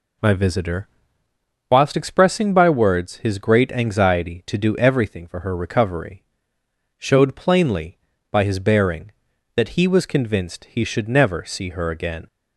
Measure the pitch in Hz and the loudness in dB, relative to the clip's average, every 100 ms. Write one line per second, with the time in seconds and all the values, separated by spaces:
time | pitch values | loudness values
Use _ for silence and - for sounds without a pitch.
0 | _ _ 110 95 98 92 85 87 - _ | _ _ 0 2 0 -2 -6 -8 -8 _
1 | _ _ _ _ _ _ _ 127 143 165 | _ _ _ _ _ _ _ 2 4 -2
2 | - - 185 - 208 185 175 135 104 90 | -2 2 2 2 0 4 4 4 2 0
3 | 87 - 117 101 - 113 127 123 117 101 | -4 -6 -4 -4 2 4 4 -2 -4 2
4 | 95 87 85 87 - 107 110 - 127 131 | 2 2 -4 -12 -8 -2 -2 2 2 2
5 | 104 90 85 90 98 90 87 123 107 85 | -2 -6 -14 -10 -8 -8 -4 -2 -2 -4
6 | 82 98 _ _ _ _ _ _ _ _ | -10 -18 _ _ _ _ _ _ _ _
7 | - 135 135 - - 180 160 92 82 _ | 0 4 2 0 0 2 2 -2 -6 _
8 | _ _ _ 104 101 95 95 107 95 80 | _ _ _ 0 0 0 2 2 2 -4
9 | 104 _ _ _ _ - 113 - 180 185 | -12 _ _ _ _ -4 -2 0 2 0
10 | - 147 113 101 90 - - - 110 - | 0 -4 0 -2 -4 -12 -10 -6 -4 -4
11 | 107 131 123 82 - - 92 87 85 80 | 0 2 2 -2 -10 -10 -10 -6 -6 -4
12 | 85 82 - _ _ | -8 -8 -14 _ _